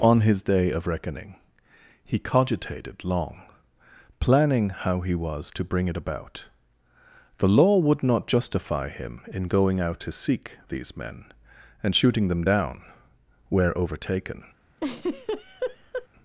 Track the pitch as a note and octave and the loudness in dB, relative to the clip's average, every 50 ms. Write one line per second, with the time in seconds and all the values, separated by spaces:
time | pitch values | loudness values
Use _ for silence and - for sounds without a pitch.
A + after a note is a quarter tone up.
0 | A#2 A2+ A#2 A#2 G#2+ A2 G#2+ F#2+ - - G2 F#2 F2+ F2+ C2 E2 E2+ F2 E2 D#2+ | 6 6 6 6 6 4 2 2 2 2 2 2 2 2 0 -2 -4 -4 -6 -4
1 | - F2+ D2 - - - F#2+ _ _ _ _ _ _ _ _ _ _ - _ _ | -6 -8 -10 -10 -12 -16 -20 _ _ _ _ _ _ _ _ _ _ -20 _ _
2 | _ - - - _ - - C3 C3 A#2+ A#2+ F#2+ - - D2+ C2 - A#1+ - - | _ -6 -6 -6 _ 2 2 2 2 2 -2 -4 -4 -10 -10 -10 -12 -14 -14 -8
3 | - F2+ F#2 F2+ D#2 - - - - - - _ _ _ _ _ _ _ - - | -4 -2 -2 -2 -2 -4 -10 -18 -20 -20 -20 _ _ _ _ _ _ _ -20 -20
4 | - _ _ _ - C3 B2+ C#3+ D3+ D3 C3+ A#2+ G#2+ G2 F#2 - - F#2 F#2 F2+ | -20 _ _ _ 2 4 4 4 4 4 2 2 0 0 -4 -4 -2 -2 -2 0
5 | F2+ F#2 F2+ E2+ E2 D#2+ D2+ D2+ D2 - - - F2+ - F#2 F#2 F#2 F2+ E2 E2 | 0 -2 -2 -2 -2 -4 -6 -6 -8 -8 -6 -6 -4 -2 0 0 0 0 -4 -4
6 | - E2 D2 A1 - - _ - - - _ _ _ _ _ _ _ _ _ _ | -6 -6 -8 -8 -10 -14 _ -18 -18 -18 _ _ _ _ _ _ _ _ _ _
7 | _ _ - - _ _ _ _ - F#2+ G2 B2 E3 G3 G#3 F#3+ D#3+ D3 D3 C#3+ | _ _ -20 -20 _ _ _ _ 4 6 6 6 6 6 6 4 4 4 2 2
8 | - B2+ A#2+ G#2 - - - A#2+ - - - - - - D#2 C#2+ C2+ C#2+ - - | 2 0 0 0 0 2 0 0 0 0 -4 -6 -4 -2 -4 -4 -4 -6 -8 -10
9 | B1+ A#1 B1 - - - - G2 F#2 F2 F#2+ G2 G2 F#2+ F#2+ F#2 F2 E2+ E2+ - | -12 -12 -12 -14 -16 -10 -6 -6 -4 0 2 4 4 4 2 0 0 -2 -4 -6
10 | - - - - - - C3 - - - - - _ - C#2 C2 B1+ - - - | -8 -8 -6 -4 -2 -2 -2 -2 -4 -14 -20 -20 _ -10 -10 -8 -8 -10 -12 -10
11 | A#1+ A1+ - A#1 - - - _ _ _ - - - - _ _ - G#2 F#2+ - | -12 -12 -12 -16 -20 -20 -20 _ _ _ -20 -20 -20 -20 _ _ -4 0 2 4
12 | - B2 A2+ A2+ G#2 F2+ F2 E2+ E2 F#2 G2+ G#2 F2 B1+ - - - - - _ | 4 4 4 2 0 0 0 0 2 2 2 2 0 -4 -8 -12 -18 -20 -20 _
13 | _ _ _ _ _ _ _ _ _ _ - F#2+ F2+ E2+ - F2 F2+ E2 E2 - | _ _ _ _ _ _ _ _ _ _ 2 2 2 2 2 0 -2 -2 -4 -8
14 | - - F#2+ F#2 - - - - - - _ _ _ _ _ _ D#4+ C4+ A#3+ - | -4 -4 -4 -4 -4 -8 -14 -14 -16 -20 _ _ _ _ _ _ -8 -8 -8 -6
15 | - F#4 - C5+ - - G#4+ - F#5 - - - B4+ B4 - _ - _ - B4 | -6 -6 -6 -6 -8 -8 -8 -8 -10 -20 -8 -8 -8 -8 -8 _ -20 _ -12 -12
16 | - _ _ - | -12 _ _ -20